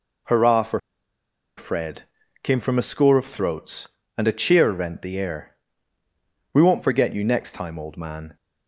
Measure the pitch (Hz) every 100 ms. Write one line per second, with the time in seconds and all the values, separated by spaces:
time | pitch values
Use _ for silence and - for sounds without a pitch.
0 | _ _ - 117 117 113 107 104 _ _
1 | _ _ _ _ _ - - 90 80 76
2 | _ _ _ _ - 127 - 123 - -
3 | 143 135 - - 90 78 - - - _
4 | _ - 110 - - 175 127 90 87 82
5 | 92 95 95 78 - _ _ _ _ _
6 | _ _ _ _ _ 139 175 180 - 127
7 | 123 104 104 123 - - 87 80 78 80
8 | 82 78 80 - _ _